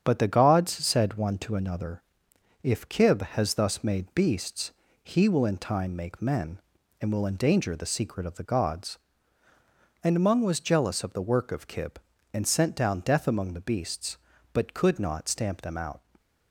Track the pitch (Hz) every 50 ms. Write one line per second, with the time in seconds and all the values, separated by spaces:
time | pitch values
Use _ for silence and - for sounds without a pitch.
0 | _ - 120 - 113 101 - 120 127 143 156 175 175 - - - - - - 127
1 | 107 101 104 104 107 101 101 92 - - 110 98 95 95 90 87 92 82 85 -
2 | _ _ _ _ _ _ _ _ _ _ _ _ - 135 113 - - _ - -
3 | 220 226 151 101 95 - - - 107 101 - - 107 95 - - - 107 101 95
4 | 92 - _ 170 196 180 110 - - - _ - - - _ _ _ _ _ _
5 | _ - - 170 196 220 180 143 123 107 101 92 - - 110 95 92 92 90 87
6 | 87 87 - - 104 127 143 120 80 80 90 - _ _ _ _ _ _ _ _
7 | - 107 107 104 101 98 98 95 123 139 190 196 - - 85 78 82 - - -
8 | 113 - - - 87 87 - - 87 - 123 127 107 78 78 92 - - - _
9 | _ _ _ _ _ _ _ _ _ _ _ _ _ _ _ _ _ _ _ _
10 | - 170 175 175 180 202 226 247 233 196 160 - - - 165 156 131 95 85 -
11 | - 95 _ 101 92 107 120 123 - - 92 - - - - - 78 78 _ -
12 | _ _ _ _ _ _ - 104 101 - - - 165 160 - - 123 104 98 92
13 | - - 139 151 - - 113 104 95 92 87 85 - - 117 95 80 - - -
14 | - - - _ _ _ _ _ _ _ _ - - - _ - - 185 175 -
15 | 104 82 78 80 - - - - 117 101 92 - - 95 82 82 82 76 69 -
16 | _ _ _ _ _ _ _ _ _ _